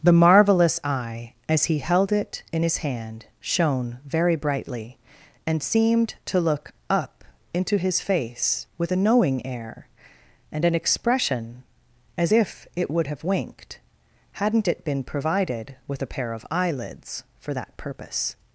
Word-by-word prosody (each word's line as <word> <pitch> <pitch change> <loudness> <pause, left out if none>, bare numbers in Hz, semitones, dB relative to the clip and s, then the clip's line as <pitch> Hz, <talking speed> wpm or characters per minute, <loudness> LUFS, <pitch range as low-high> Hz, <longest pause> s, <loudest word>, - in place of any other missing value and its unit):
The 175 - +8
marvelous 175 0 +7
eye, 120 -4 -4
as 155 -1 +4
he 160 -3 +1
held 175 +7 +2
it 210 -1 -1
in 165 0 0
his 165 -1 +2
hand, 115 -6 -6
shone 130 -8 0
very 165 +4 +2
brightly, 135 -6 -4 0.5
and 160 -1 0
seemed 225 +7 +3
to 185 - +2
look 155 -4 -1 0.2
up - - -1 0.3
into 185 +4 +1
his 185 -2 +1
face 125 - 0
with 170 +1 -1
a - - +2
knowing 190 - +3
air, 120 -3 -9 0.6
and 155 +2 -4
an 170 -1 +4
expression 130 - 0 0.5
as 170 +5 +2
if 220 -3 +2
it 175 -3 -2
would 165 -1 0
have 150 -1 -7
winked, 190 +3 -4 0.5
hadn't 215 -1 +1
it - - -1
been 140 -3 -2
provided 140 - -2
with 140 -1 -6
a - - -1
pair 120 -2 -5
of 115 - -10
eyelids 165 -8 -3 0.2
for - - -5
that - - -8
purpose. - - -4
160 Hz, 150 wpm, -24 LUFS, 130-185 Hz, 0.6 s, The